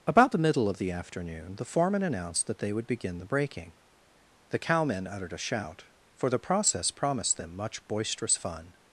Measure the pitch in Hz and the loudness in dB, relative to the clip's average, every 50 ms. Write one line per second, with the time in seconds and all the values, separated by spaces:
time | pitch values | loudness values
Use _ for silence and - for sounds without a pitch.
0 | _ - 151 226 254 - - 180 160 160 151 143 113 101 92 - 101 92 87 87 | _ 8 8 8 8 8 6 4 4 4 6 4 4 2 2 0 -2 -2 -2 -4
1 | 87 - - 95 87 85 82 80 82 92 98 107 120 - - 170 170 190 202 202 | -6 -8 -8 -8 -8 -6 -8 -8 -10 -10 -8 -8 -8 -2 2 2 2 4 2 0
2 | 196 180 123 92 87 85 85 - - - 107 - - 104 104 110 120 - 127 117 | 0 0 -2 -2 -4 -4 -2 -2 -2 -2 -4 -2 -2 -2 -2 -2 -2 -2 -4 -2
3 | - 95 87 87 92 101 135 139 143 135 - 90 85 85 - - _ _ _ _ | -2 -6 -6 -8 -4 -2 0 0 0 -2 -4 -12 -14 -14 -20 -20 _ _ _ _
4 | _ _ _ _ _ _ _ _ _ _ - 123 - - 165 165 160 143 101 95 | _ _ _ _ _ _ _ _ _ _ -4 -2 0 2 2 2 2 2 0 -2
5 | 92 90 101 101 95 85 87 82 - - 123 110 101 80 80 - - - _ _ | -4 -6 -6 -8 -8 -8 -8 -8 -4 -4 -4 -4 -4 -6 -12 -16 -20 -20 _ _
6 | _ _ _ - - 127 123 117 - - 180 208 208 - - 90 85 - - - | _ _ _ -2 0 0 0 0 0 0 0 2 2 0 0 0 -4 -4 -2 -2
7 | - 143 139 117 - - - - 87 85 85 92 104 110 - - _ - 110 107 | -2 -2 0 -2 0 -2 -2 -2 -4 -10 -8 -6 -6 -6 -8 -10 _ -4 -2 -2
8 | 110 - - - - 90 - - - 92 82 80 85 92 - _ _ _ | -2 -2 -4 -4 0 0 0 0 0 -6 -8 -8 -14 -16 -20 _ _ _